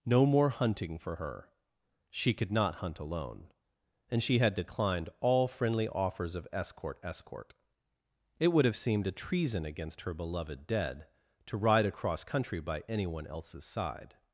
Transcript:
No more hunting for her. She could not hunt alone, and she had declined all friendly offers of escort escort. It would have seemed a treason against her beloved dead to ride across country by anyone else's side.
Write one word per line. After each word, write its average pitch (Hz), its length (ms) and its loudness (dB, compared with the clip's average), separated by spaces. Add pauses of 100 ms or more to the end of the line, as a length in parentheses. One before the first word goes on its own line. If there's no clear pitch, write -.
No 123 200 6
more 143 240 6
hunting 104 480 -2
for 85 200 -8
her. 64 340 -8 (580)
She - 240 0
could 98 180 -2
not 104 300 0
hunt 85 160 -6
alone, 76 540 -8 (560)
and 117 140 2
she 123 160 4
had 113 160 4
declined 92 560 -2 (100)
all 127 280 4
friendly 113 400 0
offers 90 480 -2
of 82 160 -6
escort 87 480 -6
escort. - 540 -10 (840)
It 165 100 4
would 156 180 6
have 110 100 4
seemed 104 300 2
a 95 40 0
treason 117 540 -2
against 78 380 -6
her 90 100 -4
beloved 80 540 -4
dead 78 400 -2 (400)
to 117 100 -6
ride 110 300 6
across 92 380 -2
country 123 360 -2
by 78 300 -4
anyone 90 360 -2
else's 80 380 -10
side. - 520 -6 (180)